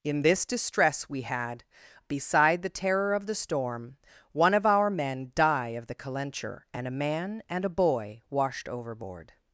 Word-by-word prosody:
In 145 -1 -2
this 170 +5 +5
distress 195 -11 +2
we 135 -2 -5
had, 120 -1 -5 0.4
beside 155 +4 +4
the 190 - -4
terror 195 +3 0
of 205 -1 -2
the 220 - -3
storm, 125 - -4 0.3
one 170 +6 +5
of 210 +1 +3
our 205 0 +6
men 135 -7 -4
die 155 -7 +3
of 115 0 -9
the 120 - -8
calenture, 135 +1 -8
and 125 +1 -7
a - - -6
man 160 +10 -3
and 180 +3 -2
a - - -1
boy 115 - 0
washed 135 -2 -2
overboard. 115 -8 -11
145 Hz, 170 wpm, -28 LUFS, 125-180 Hz, 0.4 s, our